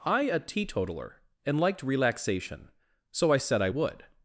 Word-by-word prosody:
I 285 - +3
a 270 - +1
teetotaler 95 - -5 0.2
and 145 +2 +1
liked 185 0 +2
relaxation, 120 -8 -1 0.4
so 165 -3 +3
I 140 - +7
said 130 -6 +1
I 95 - +2
would. 95 - -2
135 Hz, 155 wpm, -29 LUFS, -, 0.4 s, I